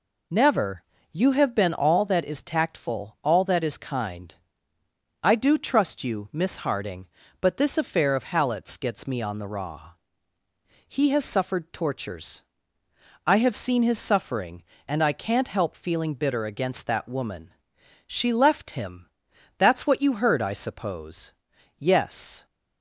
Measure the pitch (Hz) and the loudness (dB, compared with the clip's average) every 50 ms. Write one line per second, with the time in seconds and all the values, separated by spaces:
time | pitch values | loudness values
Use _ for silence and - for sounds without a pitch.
0 | _ _ _ _ _ _ 165 202 269 294 233 156 107 98 95 92 _ _ _ _ | _ _ _ _ _ _ 2 4 4 4 4 4 -2 -2 -4 -10 _ _ _ _
1 | _ _ - 160 226 277 262 269 294 254 233 233 190 170 160 - - 151 165 185 | _ _ -2 2 2 4 6 4 2 4 4 2 2 2 2 2 2 4 4 2
2 | 208 190 196 175 - - 151 - - - - 160 160 - - - - - 117 98 | 2 2 0 0 0 -2 -8 -8 -8 -4 0 0 0 0 -4 -12 -8 -6 -6 -6
3 | 98 107 _ _ - 151 165 180 190 185 185 170 160 156 - - - - 143 131 | -6 -10 _ _ 0 4 4 4 4 2 0 0 0 -2 -4 -6 -10 -6 -4 -4
4 | 113 95 90 87 90 85 - _ _ _ _ _ _ _ _ _ _ _ _ _ | -4 -4 -6 -10 -14 -18 -20 _ _ _ _ _ _ _ _ _ _ _ _ _
5 | _ _ _ _ - 170 226 220 254 277 311 - - - - 226 185 - - - | _ _ _ _ 2 2 4 4 4 2 2 2 0 2 2 2 2 2 -6 -8
6 | - 123 110 104 104 - - 151 180 185 - - - 143 107 101 101 104 90 92 | -6 -4 -4 -4 -6 -8 -4 -2 -2 -2 -4 -6 -4 -2 -2 -2 -4 -6 -10 -10
7 | 92 _ _ _ _ _ _ _ - 185 - - 277 285 - 330 269 - - 185 | -14 _ _ _ _ _ _ _ 0 0 2 2 0 0 0 -2 -4 0 0 2
8 | 147 139 139 131 - - - 170 147 127 110 95 - - - - - 123 113 - | 2 2 2 0 -2 -2 0 0 2 2 0 -4 -8 -14 -12 -6 -6 -6 -6 -6
9 | - 135 131 123 113 104 104 107 104 98 104 101 95 87 78 69 78 82 82 _ | -8 -6 -4 -4 -4 -4 -4 -6 -6 -6 -6 -6 -6 -8 -10 -12 -16 -20 -20 _
10 | _ _ _ _ _ _ _ _ _ _ _ _ _ _ _ _ _ _ - - | _ _ _ _ _ _ _ _ _ _ _ _ _ _ _ _ _ _ -2 0
11 | 285 285 269 294 277 - - 196 180 - 190 180 160 _ - - 170 147 135 - | 2 2 2 0 -2 0 -2 -2 0 0 -4 -4 -4 _ -8 -4 -4 -4 -4 -4
12 | - 107 90 82 - - - - _ _ _ _ _ _ _ _ _ _ _ _ | -8 -10 -10 -10 -12 -14 -16 -18 _ _ _ _ _ _ _ _ _ _ _ _
13 | _ _ - _ _ 156 185 220 233 247 214 - - - 247 240 233 233 240 - | _ _ -20 _ _ 2 4 4 4 2 0 -2 -2 0 2 2 2 2 0 -2
14 | - - 214 190 - - 131 107 92 85 85 87 _ _ _ _ _ - 143 156 | 0 0 0 0 0 -2 -4 -4 -4 -6 -12 -16 _ _ _ _ _ -4 0 2
15 | 160 147 147 - - - 226 247 262 - - 208 175 160 _ _ - 180 165 165 | 2 0 0 -2 -4 0 0 0 0 0 0 0 0 0 _ _ -4 -4 -2 -2
16 | 160 160 147 123 151 139 123 117 107 107 104 - 131 127 127 - - - 117 107 | -2 -4 -4 -2 -2 -2 0 -2 -4 -4 -4 -4 -4 -4 -4 -6 -4 -2 -2 -2
17 | - - 123 131 127 110 92 80 82 92 _ _ _ _ _ _ _ _ _ _ | -2 -4 -6 -6 -4 -4 -6 -10 -12 -18 _ _ _ _ _ _ _ _ _ _
18 | _ - - - - 240 233 226 262 302 302 - - - - 135 104 92 90 90 | _ -10 -6 -2 -2 0 2 4 4 4 4 2 -8 -10 -8 -8 -8 -8 -10 -14
19 | 87 _ _ _ _ _ _ _ _ _ _ _ 190 220 254 - - 294 269 - | -20 _ _ _ _ _ _ _ _ _ _ _ 4 4 4 4 2 0 2 2
20 | 277 285 247 202 233 233 165 120 110 98 104 - - 113 - - - 104 92 82 | 2 0 0 2 2 2 2 2 0 -2 -4 -6 -8 -10 -10 -8 -8 -8 -8 -8
21 | 78 80 82 - - - _ _ _ _ _ _ _ _ _ _ 139 165 185 156 | -10 -14 -14 -16 -18 -20 _ _ _ _ _ _ _ _ _ _ 2 4 4 4
22 | 104 - - - - - - - - _ _ _ _ _ _ _ | 2 -2 -10 -18 -16 -16 -16 -18 -20 _ _ _ _ _ _ _